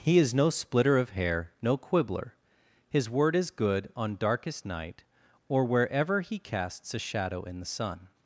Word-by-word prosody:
He 165 +3 +6
is 145 -9 +6
no 140 +4 +5
splitter 135 -3 +4
of 125 -4 +1
hair, 85 -3 -2
no 120 +4 +2
quibbler. 140 - -1 0.6
His 140 -6 +1
word 145 +8 +3
is 180 -2 +1
good 100 -2 0
on 110 -3 -3
darkest 115 - -2
night 85 -3 -8 0.4
or 130 -1 +3
wherever 135 +10 +2
he 205 +3 -7
casts 90 - -6
a - - -3
shadow 95 -1 -4
in 90 0 -10
the 90 - -11
sun. 95 -4 -5
120 Hz, 175 wpm, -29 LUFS, 95-145 Hz, 0.6 s, He